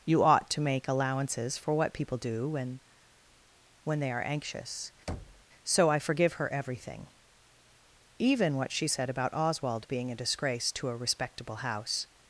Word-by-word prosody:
You 160 0 +5
ought 155 -1 +7
to 150 - +1
make 135 -3 0
allowances 130 -1 0
for 155 - -2
what 155 0 +2
people 135 -4 -4
do 120 +2 -3
when 130 -4 -5 1.0
when 155 0 -1
they 140 -3 -1
are 120 0 -2
anxious, 145 0 -5 0.7
so 180 -4 +6
I 150 0 +5
forgive 165 +2 +3
her 145 - -3
everything, 130 -4 -6 1.1
even 220 - +4
what 130 -1 -2
she 155 - 0
said 130 -2 +1
about 130 -1 -2
Oswald 145 -8 -1
being 125 -2 -4
a 120 - -7
disgrace 125 +1 0
to 135 - -4
a 120 - -3
respectable 120 -2 -2
house. 115 -2 -2
135 Hz, 155 wpm, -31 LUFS, 125-150 Hz, 1.1 s, ought